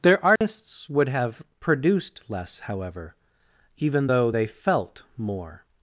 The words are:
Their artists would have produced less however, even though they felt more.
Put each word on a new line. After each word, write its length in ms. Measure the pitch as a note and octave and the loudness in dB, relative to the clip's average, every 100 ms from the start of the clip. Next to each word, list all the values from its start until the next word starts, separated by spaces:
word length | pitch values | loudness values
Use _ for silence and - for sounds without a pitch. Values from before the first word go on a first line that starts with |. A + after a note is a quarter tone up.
Their 200 | F3 F#3+ | 6 4
artists 640 | F3 A3 G#3+ - - - - | 4 4 2 -4 -12 -16 -2
would 200 | C#3+ C3+ | 0 0
have 340 | C3+ B2 A2 - _ | 0 -4 -6 -20 _
produced 600 | - D3 D3+ G3+ - - - | 0 2 2 0 -2 -16 -10
less 340 | G2 F2 - | -10 -8 -12
however, 540 | - G2 F#2 F2 D#2+ _ _ _ _ _ _ _ | -8 -8 -8 -10 -14 _ _ _ _ _ _ _
even 300 | D3+ C#3+ | 0 0
though 260 | C#3 B2+ A#2 | 2 2 2
they 180 | A2 A2 | 0 -2
felt 580 | - - D#3 F2+ - - - | -2 0 0 -2 -14 -20 -8
more. 480 | G#2+ G2 E2 - _ _ | -6 -6 -8 -16 _ _